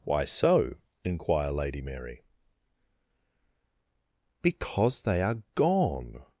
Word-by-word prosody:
"Why 70 -1 0
so?" - - +4 0.3
inquire 80 -5 -1
Lady 70 -1 -4
Mary. 65 -2 -11 2.2
"Because 125 - +1
they 90 0 0
are 115 +3 -2
gone." 75 - +1
75 Hz, 85 wpm, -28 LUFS, 70-115 Hz, 2.2 s, so